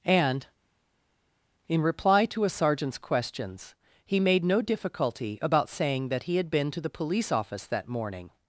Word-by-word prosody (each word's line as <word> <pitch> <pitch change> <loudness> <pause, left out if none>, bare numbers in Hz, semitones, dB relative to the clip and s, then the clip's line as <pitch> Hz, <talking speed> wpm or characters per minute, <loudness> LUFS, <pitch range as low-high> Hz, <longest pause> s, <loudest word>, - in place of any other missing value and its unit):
And, 155 -9 +3 1.2
in 165 0 +2
reply 195 +6 +5
to 225 -1 -3
a 200 - +3
sergeant's 150 -6 0
questions, 95 -6 -4 0.3
he 195 - +1
made 185 -1 +4
no 190 +5 +3
difficulty 125 - -3
about 160 -2 +3
saying 135 -5 -2
that 130 -1 -2
he 180 0 -1
had 180 -3 -1
been 150 -2 +1
to 170 - -6
the 160 - -4
police 180 +9 -2
office 100 -2 -2
that - - -4
morning. 105 -7 -7
155 Hz, 165 wpm, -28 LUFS, 125-185 Hz, 1.2 s, reply